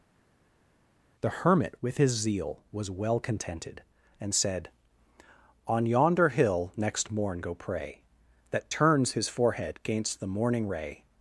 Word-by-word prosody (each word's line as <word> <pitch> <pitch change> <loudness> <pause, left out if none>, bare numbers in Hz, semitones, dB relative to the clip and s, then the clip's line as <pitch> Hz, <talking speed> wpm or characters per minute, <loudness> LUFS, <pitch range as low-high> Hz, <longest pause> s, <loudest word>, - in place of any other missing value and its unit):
The - - 0
hermit - - +3
with 125 +3 -4
his 140 -3 +5
zeal 110 -4 -2
was 105 -1 -6
well 110 +5 0
contented, 95 -8 -7 0.4
And 100 -1 -1
said, 90 -5 +1 1.0
"On 115 +1 +1
yonder 160 +9 +5
hill 90 - +1
next 105 +1 -1
morn 105 -4 -3
go 85 0 -6
pray - - -8 0.5
That - - -4
turns 150 -5 +4
his 115 -4 0
forehead 120 -3 -1
gainst 110 -1 -2
the 105 - -7
morning 110 +3 0
ray. 80 -7 -7
110 Hz, 135 wpm, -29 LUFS, 95-120 Hz, 1.0 s, his